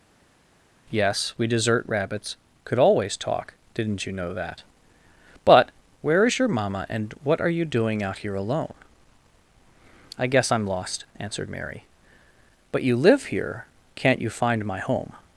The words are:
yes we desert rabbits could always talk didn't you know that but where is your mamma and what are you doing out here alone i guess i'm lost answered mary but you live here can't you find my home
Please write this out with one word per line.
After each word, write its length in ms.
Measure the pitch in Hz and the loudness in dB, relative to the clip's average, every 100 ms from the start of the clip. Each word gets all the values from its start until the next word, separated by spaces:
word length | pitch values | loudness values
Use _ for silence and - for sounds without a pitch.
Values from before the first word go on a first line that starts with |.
| _ _ _ _ _ _ _ _ - | _ _ _ _ _ _ _ _ -6
yes 420 | 110 101 101 - - | 0 0 0 -6 -4
we 100 | 113 | 0
desert 380 | 117 110 117 - | 2 2 0 0
rabbits 500 | 107 98 107 - - _ _ | -4 -4 -8 -10 -16 _ _
could 140 | - 117 | -4 4
always 380 | 165 180 98 - | 4 4 0 -6
talk 360 | - - - _ _ | -4 -4 -6 _ _
didn't 320 | - 110 101 - | -6 -4 -4 -6
you 60 | |
know 200 | 95 87 | -6 -6
that 280 | 92 85 82 - _ _ _ _ _ - - | -6 -8 -12 -20 _ _ _ _ _ -20 0
but 240 | - 131 117 - _ _ | 8 8 8 -8 _ _
where 260 | 143 170 | 0 4
is 140 | 240 - | 2 2
your 100 | 254 | 0
mamma 360 | 120 101 98 - | 0 -2 -4 -4
and 240 | 113 107 - | -6 -6 -6
what 180 | 139 160 | -2 0
are 80 | 175 | 0
you 160 | 170 | -2
doing 380 | 165 127 113 107 | 0 0 0 0
out 160 | 98 95 | -4 -6
here 180 | 104 | -6
alone 400 | 98 101 151 - - - _ _ _ _ _ _ _ _ _ - - - - | -4 -2 -4 -4 -12 -20 _ _ _ _ _ _ _ _ _ -20 -20 -20 -6
i 80 | 127 | 2
guess 260 | 131 - | 2 2
i'm 160 | 117 101 | 0 0
lost 380 | 92 90 - - - | -4 -6 -12 -14 -12
answered 300 | 107 - 98 | -10 -8 -8
mary 340 | 92 76 - _ _ _ - _ _ _ _ _ | -8 -10 -14 _ _ _ -20 _ _ _ _ _
but 120 | 139 | -2
you 120 | 131 | 0
live 300 | 120 165 269 | 4 6 6
here 400 | - 98 101 117 - _ _ | 2 -6 -4 -10 -14 _ _
can't 260 | - 135 123 | 0 2 2
you 80 | 110 | -2
find 360 | - 120 117 | -2 0 0
my 140 | 104 95 | -2 -6
home 340 | - 104 - - _ | -4 -4 -4 -16 _